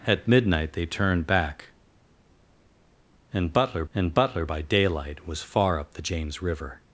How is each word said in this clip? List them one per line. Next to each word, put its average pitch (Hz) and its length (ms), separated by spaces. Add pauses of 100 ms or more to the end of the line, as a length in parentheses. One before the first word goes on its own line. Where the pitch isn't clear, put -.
At 101 200
midnight 98 460
they 85 140
turned 90 400
back, 82 420 (1600)
and 90 220
Butler 120 400
and 90 220
Butler 117 320
by 78 160
daylight 78 680
was 78 160
far 95 360
up 73 140
the - 80
James 78 400
River. 80 400 (120)